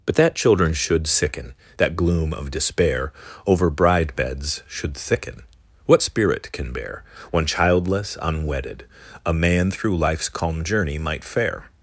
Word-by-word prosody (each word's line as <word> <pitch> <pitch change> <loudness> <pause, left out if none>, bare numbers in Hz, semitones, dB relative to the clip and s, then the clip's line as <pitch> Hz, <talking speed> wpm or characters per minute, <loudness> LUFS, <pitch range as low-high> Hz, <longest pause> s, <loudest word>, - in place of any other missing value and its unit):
But - - -1
that 160 +1 +5
children 90 -4 +4
should 80 0 0
sicken, - - 0 0.2
That 80 - +2
gloom 85 -2 0
of 70 -4 -9
despair - - 0 0.3
Over 90 -3 +4
bride 80 0 +3
beds 70 +4 -3
should 70 - -7
thicken, 65 - -4 0.4
What - - +7
spirit - - 0
can 70 -3 -8
bear, - - -9 0.3
When 80 -2 +1
childless, 90 +5 +1
unwedded, 80 -4 -4 0.4
a 85 - +1
man 90 +3 +2
through 95 -1 -2
life's 80 0 0
calm 80 -1 -4
journey 90 -6 -1
might 75 -1 -4
fare? - - -3
80 Hz, 145 wpm, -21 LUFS, 75-90 Hz, 0.4 s, What